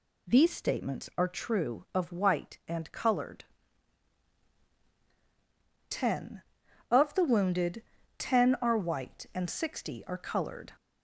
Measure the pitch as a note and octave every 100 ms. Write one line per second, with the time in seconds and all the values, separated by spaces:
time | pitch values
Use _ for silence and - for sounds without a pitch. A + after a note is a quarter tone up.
0 | _ _ - A#3+ E4+ - - B2 C3+ C3+
1 | - - F3+ - - G#3+ C3 A2+ - F#3
2 | E3 E3+ G3+ D#3 - - - E3+ D#3+ -
3 | A3+ F3+ A#2 - - _ _ _ _ _
4 | _ _ _ _ _ _ _ _ _ _
5 | _ _ _ _ _ _ _ _ _ -
6 | A#3+ D3+ - F#3+ _ _ _ _ _ B3
7 | D4+ - D#4+ A3+ F#3+ F3+ F3 G3+ _ _
8 | _ _ - B3 B3 B3+ A#3+ A3+ E3+ C#3+
9 | B2+ - - F#3 F3+ - D#4 - - A#2+
10 | - F3+ - G3+ - - - - _ _